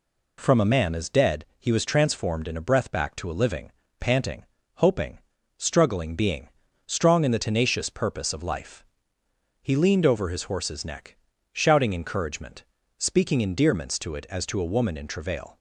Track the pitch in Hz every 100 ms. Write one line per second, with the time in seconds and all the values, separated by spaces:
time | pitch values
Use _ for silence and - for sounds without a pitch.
0 | _ _ _ - - 123 101 135 90 82
1 | 80 131 120 76 - _ 123 113 - 147
2 | 151 - 95 82 80 80 85 131 - 90
3 | 73 - 90 82 120 73 60 _ _ _
4 | - 131 113 62 - _ _ - 175 190
5 | 69 - _ _ _ _ - 170 156 95
6 | 80 82 107 71 - _ _ _ - -
7 | 165 170 143 113 - 110 123 - - -
8 | 107 78 - 85 87 69 - - _ _
9 | _ _ _ _ _ _ - 135 180 196
10 | 160 110 92 87 - 92 - 73 82 71
11 | - _ _ _ _ - - 151 120 90
12 | 80 101 80 - - - _ _ _ _
13 | - 180 185 139 98 87 151 95 67 -
14 | - 73 - 92 - 104 85 107 117 76
15 | 76 - 80 78 - _